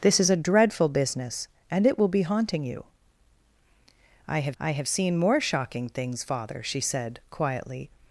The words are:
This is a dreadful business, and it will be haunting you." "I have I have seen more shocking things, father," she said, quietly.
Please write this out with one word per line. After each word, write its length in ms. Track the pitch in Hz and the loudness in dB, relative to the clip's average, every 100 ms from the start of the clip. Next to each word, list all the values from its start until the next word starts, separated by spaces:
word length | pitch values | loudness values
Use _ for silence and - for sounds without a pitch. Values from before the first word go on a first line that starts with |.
This 180 | 202 190 | 6 4
is 100 | 185 | 4
a 60 | |
dreadful 540 | 180 156 208 220 - 160 | 2 4 6 6 4 2
business, 580 | 143 131 127 123 - - _ _ | 2 0 -2 -8 -8 -12 _ _
and 180 | 175 226 | 2 2
it 100 | - | 4
will 120 | 202 | 2
be 140 | 196 | 2
haunting 420 | 165 208 226 160 | 0 -2 -2 -4
you." 180 | 135 - - _ _ _ _ _ _ _ _ _ _ _ _ _ - | -4 -8 -14 _ _ _ _ _ _ _ _ _ _ _ _ _ -6
"I 140 | 156 | -2
have 160 | 143 127 | -2 -4
I 140 | 151 | -4
have 160 | 147 135 | -4 -4
seen 280 | - 185 170 | -2 0 2
more 240 | 180 285 | 2 2
shocking 480 | - 147 123 123 123 | 0 -2 -4 -6 -6
things, 360 | - 127 120 | -4 -6 -6
father," 380 | - 127 110 - | -6 -6 -6 -8
she 160 | 113 139 | -6 -4
said, 400 | - 135 117 120 _ | -2 -4 -6 -10 _
quietly. 640 | - 147 127 - 127 139 _ _ | -4 -2 -2 -8 -12 -14 _ _